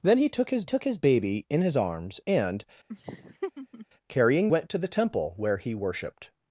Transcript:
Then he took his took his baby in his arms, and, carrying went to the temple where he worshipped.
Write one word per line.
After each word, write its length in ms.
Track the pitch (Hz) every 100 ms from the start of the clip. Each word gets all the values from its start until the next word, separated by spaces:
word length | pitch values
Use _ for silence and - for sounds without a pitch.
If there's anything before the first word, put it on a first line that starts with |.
Then 140 | 175 254
he 120 | 294
took 200 | - 254
his 160 | 247
took 180 | 180 262
his 160 | 269 208
baby 480 | 139 123 98 104 -
in 100 | 151
his 160 | 185 139
arms, 420 | 95 82 90 -
and, 400 | - 190 95 101 - - _ 208 - - - - 381 - 269 233 - _ _
carrying 400 | 135 117 151 214
went 240 | 165 -
to 80 | 180
the 100 | 185
temple 460 | - 226 98 78 90
where 220 | 104 98
he 160 | 123
worshipped. 560 | 110 98 - - _ - _ _